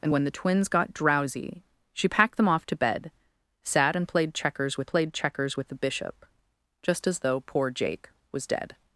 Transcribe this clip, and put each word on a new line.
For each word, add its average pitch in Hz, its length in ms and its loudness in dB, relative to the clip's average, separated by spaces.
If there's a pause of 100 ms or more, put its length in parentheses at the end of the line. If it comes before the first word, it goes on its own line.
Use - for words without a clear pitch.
And 156 120 0
when 143 140 2
the 143 60 -2
twins 190 380 0
got - 240 0
drowsy, 143 680 0 (300)
she - 140 -2
packed 214 300 4
them 214 120 4
off 160 180 2
to 165 100 -4
bed, 120 340 -2 (500)
Sat 147 340 2
and 175 120 -2
played 160 260 0
checkers 139 460 -2
with 135 100 -6
played 160 260 0
checkers 139 460 -2
with 135 100 -6
the 139 80 -10
bishop, - 500 -6 (580)
just - 240 0
as 180 120 0
though 131 220 -2
poor 135 300 -2
Jake 92 380 -4 (220)
was - 160 -8
dead. - 300 -6 (180)